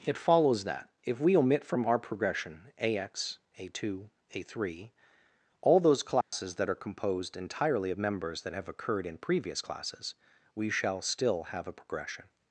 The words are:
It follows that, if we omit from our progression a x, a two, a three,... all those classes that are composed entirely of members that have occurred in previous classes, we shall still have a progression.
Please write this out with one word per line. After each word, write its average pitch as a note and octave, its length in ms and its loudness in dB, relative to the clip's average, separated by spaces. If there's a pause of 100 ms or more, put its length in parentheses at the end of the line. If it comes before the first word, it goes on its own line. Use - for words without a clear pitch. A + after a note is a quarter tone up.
It C#3+ 140 -2
follows D3 460 6
that, D#2 260 -6 (160)
if A#2+ 140 -2
we F3 180 6
omit C#3 260 6
from B2 220 0
our A#2 140 4
progression G2 800 -4
a A2+ 180 0
x, - 400 -6 (220)
a F#2+ 80 -8
two, G2+ 420 -8 (220)
a G2 100 -8
three,... F#2+ 500 -6 (720)
all E3 180 8
those D#3 220 6
classes - 540 -2
that G2 120 0
are F#2 180 -4
composed F#2 520 -4
entirely F#2+ 540 -2
of F2+ 80 -2
members F#2+ 460 -2
that E2 100 -8
have F#2 160 -8
occurred G2 360 -4
in E2 120 -8
previous A2+ 440 -2
classes, - 560 -10 (400)
we G#2+ 140 -2
shall F#2+ 320 0
still F#2 440 0
have F2 220 -6
a F2+ 60 -8
progression. - 520 -8 (260)